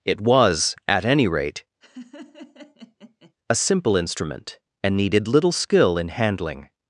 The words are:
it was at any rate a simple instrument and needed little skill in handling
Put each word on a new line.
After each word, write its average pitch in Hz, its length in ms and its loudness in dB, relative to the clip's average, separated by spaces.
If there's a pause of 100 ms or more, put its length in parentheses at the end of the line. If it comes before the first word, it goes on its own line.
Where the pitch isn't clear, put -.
it 92 160 -2
was 107 560 2 (120)
at 95 180 0
any 131 220 2
rate 73 360 -4 (1800)
a 117 80 0
simple 175 400 0
instrument 85 640 -4 (240)
and 98 140 0
needed 107 300 2
little 175 260 2
skill 110 460 2
in 85 100 -4
handling 82 640 -4 (180)